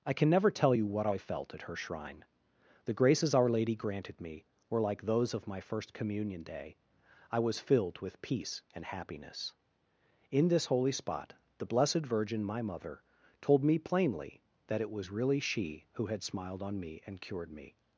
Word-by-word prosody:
I 135 - 0
can 150 +2 +5
never 190 +4 +7
tell 145 -8 +5
you 110 -4 +4
what 105 +1 -1
I 100 -2 +1
felt - - -7
at - - -12
her - - -9
shrine; - - -8 0.6
the - - -1
graces 145 +3 +5
Our 125 -1 +7
Lady 115 0 +2
granted 100 -5 -6
me 80 -2 -11 0.3
were 115 0 +2
like 105 -2 -1
those 115 +3 +2
of 110 -1 -5
my 95 -1 -6
First 110 +4 -7
Communion 105 -6 -4
Day. - - -11 0.6
I 115 - +3
was 115 -1 +1
filled 125 -10 +2
with - - -9
peace - - -4
and - - -9
happiness. - - -8 0.8
In 145 +5 +5
this 170 -3 +4
holy 130 0 +3
spot - - -5 0.3
the - - -6
Blessed 145 +6 +3
Virgin, 110 -2 -1
my 110 +4 -3
Mother, 90 -7 -7 0.4
told 145 0 +6
me 155 +2 +6
plainly 175 - -1 0.3
that 110 +1 -1
it 110 - -3
was 100 -3 -7
really 130 +7 +2
she 80 - -3
who - - -2
had 110 -4 -4
smiled 95 -1 -6
on 100 0 -5
me 80 -2 -10
and 95 -3 -12
cured 85 -5 -8
me. 75 -2 -15
110 Hz, 190 wpm, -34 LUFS, 100-135 Hz, 0.8 s, never